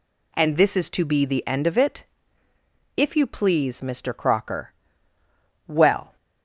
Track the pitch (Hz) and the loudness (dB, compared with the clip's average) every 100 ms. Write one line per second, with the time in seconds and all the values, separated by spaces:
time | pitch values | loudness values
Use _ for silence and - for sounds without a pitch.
0 | _ _ _ - 156 151 202 190 170 - | _ _ _ -2 0 2 2 2 -2 -2
1 | 151 147 135 135 - 135 160 185 285 - | 0 0 0 -2 -2 -2 0 2 0 -2
2 | - _ _ _ _ _ _ _ _ - | -18 _ _ _ _ _ _ _ _ -2
3 | 294 311 285 - 202 165 135 120 127 123 | 0 0 -2 0 0 0 -2 -4 -6 -6
4 | 131 - 135 110 - 85 - _ _ _ | -6 -4 0 0 -2 -10 -10 _ _ _
5 | _ _ _ _ _ _ - 151 151 64 | _ _ _ _ _ _ -8 4 4 4
6 | - _ _ _ | -8 _ _ _